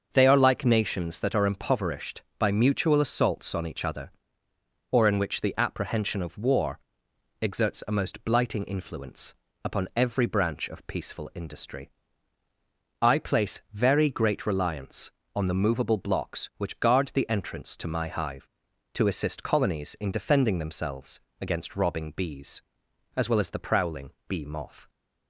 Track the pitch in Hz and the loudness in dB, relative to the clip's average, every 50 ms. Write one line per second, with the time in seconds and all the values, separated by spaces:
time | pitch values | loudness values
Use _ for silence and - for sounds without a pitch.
0 | _ _ - 131 131 131 139 139 131 131 131 - - 123 117 113 107 - - 95 | _ _ 2 4 6 6 8 8 6 6 4 4 2 4 4 4 4 0 -2 -2
1 | 87 82 80 - - 101 - 107 101 101 101 - - - 131 110 101 85 73 - | -2 -2 -2 -2 -2 0 2 2 2 2 0 -2 -2 -2 -2 0 0 -4 -4 -6
2 | - - - - _ _ _ _ 113 104 101 104 117 139 143 - - 165 151 147 | -8 -12 -12 -14 _ _ _ _ 0 0 2 4 4 4 2 2 2 2 2 4
3 | 143 - - - 127 101 85 - - - - 87 82 80 - - - 80 76 73 | 2 2 2 2 2 2 2 0 -2 -2 -2 -2 -4 -4 -6 -4 -4 -4 -4 -6
4 | 69 - _ _ _ _ _ _ _ _ _ _ _ _ _ _ _ _ - 120 | -10 -12 _ _ _ _ _ _ _ _ _ _ _ _ _ _ _ _ 2 4
5 | 110 104 101 101 98 - - - - 101 - - 120 - _ - 101 - - 110 | 4 4 4 2 0 -2 -2 -2 -2 -2 0 0 -2 -2 _ -6 -4 -2 -2 -2
6 | 104 - - 101 90 82 - 98 107 127 135 104 80 71 69 - _ _ _ _ | -2 -2 -2 -4 -4 -4 -6 -4 0 0 2 2 0 -2 -6 -8 _ _ _ _
7 | _ _ _ _ _ _ _ _ 113 104 95 - 113 101 - - - - 107 104 | _ _ _ _ _ _ _ _ -4 -2 0 0 0 0 0 -4 -4 -2 -2 0
8 | 95 92 - - _ 110 113 120 123 - - 107 92 - 98 95 - - 85 71 | 0 -2 -6 -6 _ 0 2 2 0 0 -4 -6 -4 -4 -6 -6 -6 -8 -10 -10
9 | 67 67 - - - - - _ _ _ _ _ _ - - 104 92 - _ 117 | -10 -10 -6 -6 -6 -6 -8 _ _ _ _ _ _ -4 -2 -2 -4 -2 _ 0
10 | 127 120 - - 123 98 - 104 90 82 76 - - - - - - - - 90 | 0 2 2 0 0 2 2 2 2 0 -2 -6 -8 -8 -10 -12 -12 -8 -6 -4
11 | - - - - 76 - _ 87 82 78 73 - - - - 69 69 _ _ _ | -4 -4 -6 -6 -10 -10 _ -8 -8 -8 -6 -8 -8 -8 -8 -12 -12 _ _ _
12 | _ _ _ _ _ _ _ _ _ _ _ _ _ _ _ _ _ _ _ _ | _ _ _ _ _ _ _ _ _ _ _ _ _ _ _ _ _ _ _ _
13 | 117 117 131 156 _ - 143 117 107 95 - - _ _ 104 101 120 127 143 147 | 2 2 2 2 _ 0 0 2 2 2 0 -2 _ _ -4 2 2 4 4 4
14 | 156 147 131 - 113 107 104 - - 107 98 95 92 85 80 71 67 - - - | 2 2 2 2 2 2 2 0 -2 0 0 2 0 0 -2 -4 -8 -8 -6 -6
15 | - - _ _ _ _ _ 104 98 92 90 95 98 110 117 117 117 101 113 98 | -6 -8 _ _ _ _ _ -2 0 0 2 2 2 2 2 2 2 0 0 0
16 | - 101 101 80 62 _ - - - - _ _ 101 98 - _ - 117 123 131 | 2 0 0 0 0 _ -4 -4 -4 -4 _ _ -8 -8 -4 _ 2 4 4 4
17 | 139 - - 135 123 - 110 101 - - - 76 69 - - - - 85 80 82 | 2 0 0 -2 0 2 0 -2 -2 -4 -10 -8 -4 -6 -4 -4 -2 -4 -2 -2
18 | 80 80 - - 78 71 69 69 - _ _ _ _ _ _ _ _ _ _ - | -4 -4 -4 -4 -4 -4 -6 -10 -16 _ _ _ _ _ _ _ _ _ _ 2
19 | 113 101 95 - - 92 - - - - - 151 135 101 85 76 76 - - _ | 2 2 4 2 2 0 -2 -2 0 0 2 2 2 0 -2 -2 -4 -6 -6 _
20 | 104 101 92 107 - - 147 139 131 113 95 85 78 78 - - - 71 69 67 | -4 -4 -4 -4 0 2 2 4 4 2 0 -2 -2 -4 -4 -4 -4 -4 -6 -6
21 | - - - - _ _ _ _ 98 90 90 82 - - - 98 95 87 - 82 | -6 -6 -6 -6 _ _ _ _ -4 -4 -2 -2 -2 -6 -2 0 0 0 0 -2
22 | 80 78 - - 92 80 73 67 69 - - - _ _ _ _ _ _ _ _ | -6 -6 -4 -4 -4 -4 -4 -6 -6 -6 -6 -6 _ _ _ _ _ _ _ _
23 | _ _ _ 131 117 117 120 107 101 - - 90 - - 113 101 92 85 80 69 | _ _ _ -2 0 2 2 2 2 0 -2 -6 -2 0 0 0 0 0 -4 -8
24 | 69 67 _ _ _ _ 98 82 71 71 76 76 67 - - - - _ _ _ | -10 -12 _ _ _ _ -4 -4 -4 -6 -6 -8 -8 -10 -14 -20 -20 _ _ _
25 | _ _ _ _ _ | _ _ _ _ _